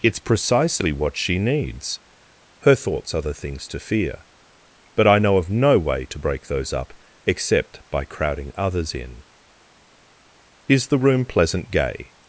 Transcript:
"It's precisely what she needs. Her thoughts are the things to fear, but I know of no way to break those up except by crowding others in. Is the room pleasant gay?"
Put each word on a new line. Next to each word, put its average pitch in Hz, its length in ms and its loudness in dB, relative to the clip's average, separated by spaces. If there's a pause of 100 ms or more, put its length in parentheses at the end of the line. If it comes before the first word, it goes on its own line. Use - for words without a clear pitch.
"It's - 180 0
precisely 120 720 0
what 73 240 -2
she - 220 -2
needs. 98 600 -4 (600)
Her 139 140 6
thoughts - 380 -6
are 80 80 -2
the 73 120 -4
things 69 340 -10
to - 120 -10
fear, 101 440 -4 (720)
but 107 120 4
I 104 120 8
know 101 180 4
of 87 120 0
no 123 300 4
way 69 280 -2
to - 120 -12
break 73 280 -4
those 67 260 -4
up 64 200 -6 (320)
except - 640 0
by 69 160 -4
crowding 71 500 -6
others 90 400 -4
in. 62 280 -12 (1400)
Is 135 200 4
the 143 100 2
room 127 280 2
pleasant 87 460 0
gay?" 69 420 -2 (140)